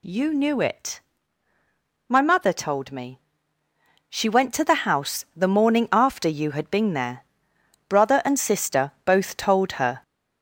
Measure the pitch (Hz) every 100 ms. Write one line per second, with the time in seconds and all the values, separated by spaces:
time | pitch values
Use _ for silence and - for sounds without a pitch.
0 | - 196 302 294 285 269 151 - - -
1 | _ _ _ _ _ _ _ _ _ _
2 | _ 254 294 370 208 170 - 139 131 135
3 | 123 127 _ _ _ _ _ _ _ _
4 | _ - 220 233 262 - 311 320 208 143
5 | 147 - - 160 185 202 226 226 233 208
6 | 269 - 170 151 151 147 156 202 220 147
7 | 123 127 _ _ _ _ _ _ _ 196
8 | 214 269 - - - 202 - 135 139 _
9 | - 190 185 - - 190 190 - 123 -
10 | _ _ _ _